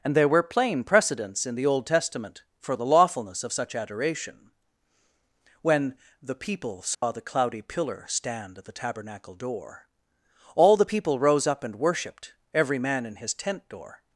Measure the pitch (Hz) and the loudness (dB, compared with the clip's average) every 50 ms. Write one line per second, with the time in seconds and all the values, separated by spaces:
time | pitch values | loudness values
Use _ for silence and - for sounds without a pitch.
0 | _ 143 143 151 147 143 151 170 170 - - 233 254 247 185 131 117 - 185 214 | _ 2 4 4 4 6 4 4 2 2 0 0 0 2 0 -4 0 4 4 4
1 | 220 - 147 117 107 98 101 - - 131 117 120 131 143 139 135 120 - 160 165 | 4 4 -4 -6 -6 -8 -6 -6 -6 -4 -4 0 2 2 2 0 0 2 2 2
2 | - - - 135 110 95 _ - _ _ _ _ - - 131 110 120 131 151 165 | 2 0 -8 -8 -10 -10 _ -20 _ _ _ _ -6 -6 -4 -2 2 4 6 6
3 | 180 180 - 131 110 98 98 - - 113 - - 123 - - 117 107 104 104 107 | 6 6 4 -8 -8 -8 -10 -10 -8 -6 -6 -6 -6 -6 -6 -8 -8 -6 -6 -4
4 | 135 160 160 - - - - - _ _ _ _ _ _ _ _ _ _ _ _ | -4 -4 -4 -4 -10 -14 -14 -20 _ _ _ _ _ _ _ _ _ _ _ _
5 | _ _ _ _ _ _ _ _ _ _ _ _ - 160 156 147 139 131 127 _ | _ _ _ _ _ _ _ _ _ _ _ _ 2 2 4 4 2 -2 -6 _
6 | _ _ _ _ - 127 127 _ - - 202 180 - 120 98 90 - - - _ | _ _ _ _ -10 -10 -8 _ -6 -8 -8 -6 -8 -10 -10 -8 -8 -8 -4 _
7 | - 117 113 117 _ - - 143 127 120 113 110 - - - 175 165 131 98 - | -4 -4 -4 -6 _ -4 0 0 0 0 -2 -8 -14 -8 -4 -4 -4 -4 -6 -10
8 | - - - - - 131 117 113 104 92 92 98 - - - - - 117 110 110 | -10 -8 -8 -6 -6 -6 -10 -8 -12 -14 -16 -18 -18 -18 -14 -8 -8 -8 -8 -8
9 | 104 107 104 98 - - 92 90 127 127 123 98 76 57 - - _ _ _ _ | -12 -12 -14 -16 -16 -20 -14 -10 -8 -8 -6 -8 -10 -14 -18 -20 _ _ _ _
10 | _ _ _ _ _ _ _ _ _ - - - 170 196 214 202 202 - 214 214 | _ _ _ _ _ _ _ _ _ -6 4 6 8 8 8 6 4 2 2 -2
11 | - 165 143 123 135 147 147 147 - 151 139 - - 117 104 104 139 170 170 - | 0 0 0 4 4 4 4 4 2 0 -2 -2 -6 -10 -4 0 0 0 0 0
12 | - - _ _ - - _ _ _ _ - 156 156 127 143 127 123 139 139 131 | -6 -10 _ _ -20 -20 _ _ _ _ 0 0 2 2 0 -2 -2 -2 -2 -2
13 | 120 113 104 - 120 110 - - - 196 196 175 _ _ 107 92 78 - - _ | -4 -8 -12 -10 -10 -10 -8 -6 -6 -6 -6 -6 _ _ -16 -14 -14 -16 -20 _
14 | _ _ _ | _ _ _